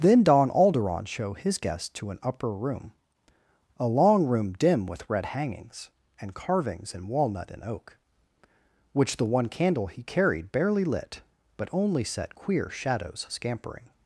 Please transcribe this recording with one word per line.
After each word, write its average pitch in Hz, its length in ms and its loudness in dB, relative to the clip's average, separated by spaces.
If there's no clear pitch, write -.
Then 214 220 8
Don 139 260 6
Alderon 110 560 2
show 101 300 -6
his 190 240 -4
guest 82 340 -4
to - 160 -8
an 92 140 -8
upper 127 280 -4
room, 107 420 -6
a 123 80 0
long 165 400 6
room 110 280 0
dim 135 340 4
with 85 200 -10
red 101 200 -2
hangings, 117 640 -10
and 98 120 -12
carvings 120 600 -4
in 92 140 -12
walnut 110 420 -2
and 101 140 -14
oak, - 340 -10
which - 240 2
the 123 80 0
one 120 240 0
candle 156 380 0
he - 140 -14
carried 104 520 -2
barely 196 320 0
lit - 340 -6
but 107 160 -6
only 180 320 0
set - 320 -8
queer 180 340 -2
shadows - 560 -6
scampering. - 640 -10